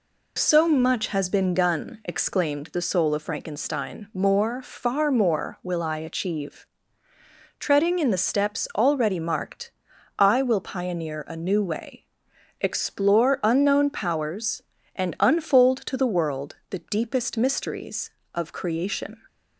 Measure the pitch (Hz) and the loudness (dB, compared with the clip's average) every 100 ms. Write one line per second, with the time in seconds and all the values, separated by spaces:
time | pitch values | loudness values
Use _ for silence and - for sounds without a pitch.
0 | _ _ _ - - 311 339 285 247 247 | _ _ _ -6 4 4 6 4 4 0
1 | - 196 180 196 185 175 180 160 - - | 0 -2 0 0 2 2 2 0 -6 -10
2 | - 160 - 190 160 143 151 175 - 185 | -10 -6 -2 -2 -2 -4 -6 -6 -2 0
3 | 156 151 - 156 - 147 - 151 131 - | 2 0 -4 -8 -8 -10 -6 -6 -6 -10
4 | 208 185 196 196 220 254 262 - 240 269 | -10 0 2 2 0 -4 -10 -6 -4 0
5 | 302 254 185 151 151 - 180 175 165 156 | 0 2 2 2 -2 -8 -4 -2 -2 -4
6 | 160 - 185 160 143 - - _ _ _ | -6 -6 -4 -4 -6 -12 -20 _ _ _
7 | _ _ _ - - _ - 285 339 359 | _ _ _ -20 -20 _ 2 2 4 2
8 | 285 185 - 202 208 - - - 254 285 | 0 0 -2 -2 -2 -4 -6 2 2 2
9 | 220 185 165 156 117 - - _ _ - | 0 0 -2 -4 -4 -12 -20 _ _ -20
10 | _ - 196 240 262 208 - 185 180 175 | _ 2 4 4 2 0 0 -6 -4 -4
11 | 156 151 - 165 170 208 190 156 - - | -4 -6 -8 -6 0 0 0 -4 -8 -18
12 | _ _ _ _ _ _ 190 - - - | _ _ _ _ _ _ -2 -2 -8 0
13 | 196 208 247 277 220 262 285 285 285 - | 4 4 4 2 2 4 4 4 2 0
14 | 190 165 151 190 226 - _ _ _ - | -4 -2 -4 -6 -8 -8 _ _ _ -4
15 | 185 - 214 320 - 262 254 262 - 247 | -4 2 2 2 4 6 6 4 -4 -2
16 | 262 180 156 135 147 - _ 143 _ 208 | 2 2 0 -2 -6 -12 _ -10 _ -4
17 | 226 254 - - 254 - - 101 - - | 0 -2 -2 0 0 0 -6 -8 -8 -10
18 | - _ _ - 165 - 180 165 196 - | -12 _ _ -6 -6 -4 -4 -2 -2 -4
19 | - 214 _ _ _ | -8 -12 _ _ _